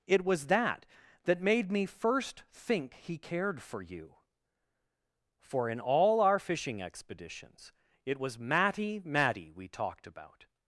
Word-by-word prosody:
It 190 Hz, 0 st, +4 dB
was 180 Hz, -7 st, +1 dB
that 210 Hz, +6 st, +2 dB, 0.4 s
that 175 Hz, +1 st, +2 dB
made 205 Hz, 0 st, +3 dB
me 200 Hz, -1 st, +1 dB
first 235 Hz, +6 st, -1 dB
think 155 Hz, -, -3 dB
he 170 Hz, -2 st, -10 dB
cared 175 Hz, +6 st, -4 dB
for -, -, -10 dB
you; 85 Hz, -3 st, -15 dB, 1.2 s
for 125 Hz, -3 st, -3 dB
in 115 Hz, +1 st, -5 dB
all 175 Hz, -, +5 dB
our 200 Hz, -1 st, +6 dB
fishing 145 Hz, -, -4 dB
expeditions 90 Hz, -2 st, -14 dB, 0.3 s
it 135 Hz, +1 st, -4 dB
was 135 Hz, -3 st, -6 dB
Matty, 200 Hz, -, +1 dB
Matty, 140 Hz, -, +1 dB
we 95 Hz, +3 st, -15 dB
talked -, -, -7 dB
about. -, -, -19 dB
170 Hz, 140 wpm, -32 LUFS, 125-200 Hz, 1.2 s, our